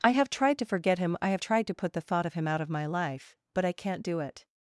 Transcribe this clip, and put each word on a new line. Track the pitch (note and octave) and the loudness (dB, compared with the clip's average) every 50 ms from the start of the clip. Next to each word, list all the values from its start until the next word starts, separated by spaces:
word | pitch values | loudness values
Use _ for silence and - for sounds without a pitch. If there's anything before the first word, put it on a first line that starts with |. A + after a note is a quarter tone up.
| - | 4
I | A#3+ | 4
have | B3+ C4+ C#4 - | 6 4 2 2
tried | - - C4+ C#4 D4 | 0 2 2 2 2
to | - A#3 | 2 0
forget | - G3+ F3+ E3 F#3+ F#3 | -2 -2 2 2 2 2
him; | F3 F#3 E3+ E3+ - | 4 2 0 0 0
I | - G3 | 0 0
have | G3 F3+ | 0 0
tried | - - A3 A3+ A3 | 0 0 0 0 0
to | - F#3 | -2 -4
put | - - E3+ - | -4 -4 -4 -4
the | E3+ | -6
thought | - - F#3 F3 F3 | -4 0 0 0 0
of | E3+ - | -2 -2
him | E3+ D#3+ | -2 -2
out | D#3 D#3 D#3 | 0 0 -2
of | D#3 D3+ | -2 -4
my | D#3+ D3+ D3+ | -4 -4 -4
life. | D3+ E3+ F3 F3 D3 C3+ C3+ - - _ _ _ _ | -4 -4 -4 -4 -4 -6 -10 -14 -18 _ _ _ _
But | _ F#3 F#3 | _ 0 0
I | F3+ | 0
can't | F3+ - - G3+ F#3 F3+ - | -2 -2 -6 -6 -6 -4 -4
do | F3+ E3+ E3 | -4 -4 -4
it.' | D3 C3+ - - _ _ _ _ _ | -4 -6 -10 -16 _ _ _ _ _